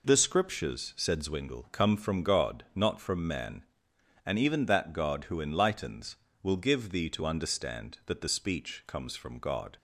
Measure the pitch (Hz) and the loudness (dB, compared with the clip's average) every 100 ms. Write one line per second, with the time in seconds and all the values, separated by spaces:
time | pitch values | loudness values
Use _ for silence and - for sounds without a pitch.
0 | 131 135 - 180 185 - 73 62 - - | 8 6 6 2 0 -2 -4 -4 -8 -4
1 | - 80 73 76 67 62 - - 104 104 | 0 0 -2 -6 -6 -10 -12 2 4 4
2 | - 95 87 95 60 - - - 104 - | 2 0 4 4 4 -2 -10 0 2 0
3 | - 90 82 69 55 50 - _ _ _ | -4 -2 -2 -4 -6 -10 -18 _ _ _
4 | _ _ - 104 143 151 117 98 82 82 | _ _ -2 2 2 2 4 2 2 -2
5 | 76 71 - 82 76 80 107 107 62 53 | 0 -2 -4 -4 -2 2 2 2 -8 -10
6 | - - _ _ 95 95 131 139 107 90 | -14 -16 _ _ -2 0 2 2 2 -2
7 | 80 - 78 80 76 - 65 58 55 - | -2 -2 -2 0 -2 -4 -4 -8 -10 -14
8 | - 87 80 - 101 82 - - - 76 | -8 -6 -4 -4 -2 -4 -6 -14 -10 -8
9 | 62 - - 60 73 64 50 - | -8 -10 -12 -8 -4 -4 -6 -14